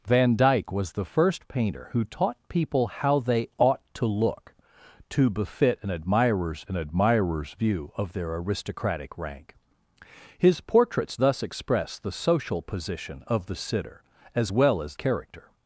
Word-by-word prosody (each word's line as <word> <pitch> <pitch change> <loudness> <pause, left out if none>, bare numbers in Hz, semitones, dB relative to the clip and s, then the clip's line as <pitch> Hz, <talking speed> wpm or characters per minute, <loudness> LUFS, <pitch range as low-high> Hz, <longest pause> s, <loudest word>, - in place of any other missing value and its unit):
Van 125 +1 +5
Dyck 130 -3 +4
was 95 -3 -3
the 100 - -3
first 170 - +1
painter 115 -7 -3
who 120 -2 +1
taught 115 +2 -2
people 145 -8 +1
how 145 +2 +1
they 120 -3 0
ought 130 +2 +4
to - - -2
look, 110 +1 -1 0.5
to 135 -3 +4
befit 105 +4 +1
an 100 -2 -5
admirer's 90 -2 +1
an 95 -2 -4
admirer's 85 -2 +1
view 100 -10 -2
of 100 -4 -4
their 85 -3 -4
aristocratic 90 +3 -4
rank. 75 -5 -10 0.8
His 180 -2 +5
portraits 235 +2 +3
thus 135 +1 +3
express - - -2
the - - -6
social 160 - 0
position 95 -6 -7
of 110 -6 -1
the - - -6
sitter - - -5 0.3
as 115 -5 0
well 125 - +4
as 75 0 -9
character. - - -4
110 Hz, 150 wpm, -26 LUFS, 90-125 Hz, 0.8 s, Van